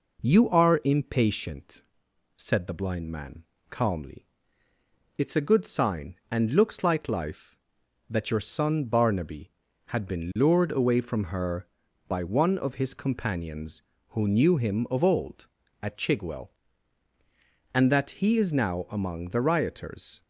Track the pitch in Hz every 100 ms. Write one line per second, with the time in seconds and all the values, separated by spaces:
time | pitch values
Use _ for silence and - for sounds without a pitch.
0 | _ _ 120 190 233 170 170 165 139 147
1 | - - 110 - - 71 - - _ _
2 | _ _ _ - - 107 90 90 95 90
3 | 82 80 69 82 _ _ _ - 117 85
4 | 67 - _ _ _ _ _ _ _ _
5 | _ - 143 156 143 214 - - 117 82
6 | 76 - _ 117 113 156 220 - 180 160
7 | - 98 76 - - _ _ _ _ _
8 | _ 110 - 110 - - 151 156 127 117
9 | 117 98 78 76 80 _ _ _ - 117
10 | 98 90 85 104 143 175 170 135 123 123
11 | 120 110 90 92 90 87 - _ _ _
12 | _ 92 87 117 175 196 139 - 131 -
13 | 139 123 117 87 82 78 78 - _ _
14 | _ - 104 104 160 170 117 101 120 127
15 | 180 147 69 - - _ _ _ 104 -
16 | - 127 87 69 - _ _ _ _ _
17 | _ _ _ _ _ _ _ 127 131 139
18 | 139 - 202 226 196 147 101 87 - 104
19 | 95 82 87 120 139 165 101 - 73 -
20 | - -